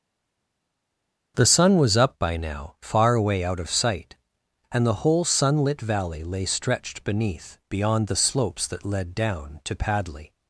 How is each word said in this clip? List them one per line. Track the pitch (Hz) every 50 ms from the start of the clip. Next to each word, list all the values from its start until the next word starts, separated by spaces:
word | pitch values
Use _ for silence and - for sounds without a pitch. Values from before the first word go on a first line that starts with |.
| _ _ _ _ _ _ _ _ _ _ _ _ _ _ _ _ _ _ _ _ _ _ _ _ _ _ _
The | 117 117
sun | - - - 170 190 202
was | 175 143 113 92
up | 113 123 139 _
by | _ 95 82 85
now, | 82 82 78 73 71 71 76 _ _
far | - - - 110 110 117 120
away | 117 104 104 101 92 87
out | 90 92 87
of | 101 -
sight; | - - - 120 101 82 - _ - _ _ _ _ _ _ _ _ _ _ _
and | - 120 120
the | 117 107 - -
whole | 156 160 170 175
sunlit | - - - 143 139 147 151 139 139 147 -
valley | 113 107 107 101 95 85 80 78 80
lay | 85 92 95 95
stretched | - - - - 127 123 - - - - - _
beneath | - 101 107 113 107 85 - - - - _ _
beyond | _ 104 95 101 107 110 110 107
the | 98 98
slopes | - - - - 139 120 90 - - -
that | - 92 - -
led | 98 101 98 92 87 90
down | 107 113 110 95 80 71 71 76 78 _
to | - 107
Padley. | - - - 104 104 95 85 73 73 78 - _ _ _